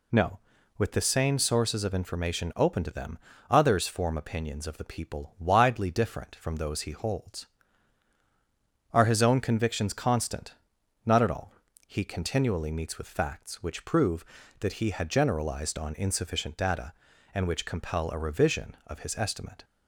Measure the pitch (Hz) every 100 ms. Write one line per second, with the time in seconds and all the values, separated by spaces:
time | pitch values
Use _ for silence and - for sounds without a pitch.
0 | _ 117 82 - _ _ _ - 101 107
1 | - 131 135 139 - 117 113 110 101 92
2 | 90 87 87 85 85 - 160 107 85 -
3 | 67 80 - - - 139 143 90 - -
4 | 87 80 - 82 78 71 78 - - -
5 | 80 73 71 - 85 104 123 117 95 87
6 | 113 - - - - 78 78 76 - 76
7 | 113 90 - - - _ _ _ _ _
8 | _ _ _ _ _ _ _ _ _ 117
9 | 117 110 117 131 - 110 117 - 101 -
10 | 123 120 - - - _ _ _ _ _
11 | 113 113 110 - - _ _ _ _ -
12 | 95 - 85 135 131 87 78 80 80 -
13 | - - 78 - - - 85 - - 165
14 | 110 85 - - - _ 101 - 110 -
15 | 80 131 147 80 76 67 78 - 76 76
16 | 95 - 90 - - - 95 87 73 _
17 | _ _ _ 101 87 80 - 87 - 87
18 | 80 78 78 76 156 - - - - 76
19 | - - 107 - - - - _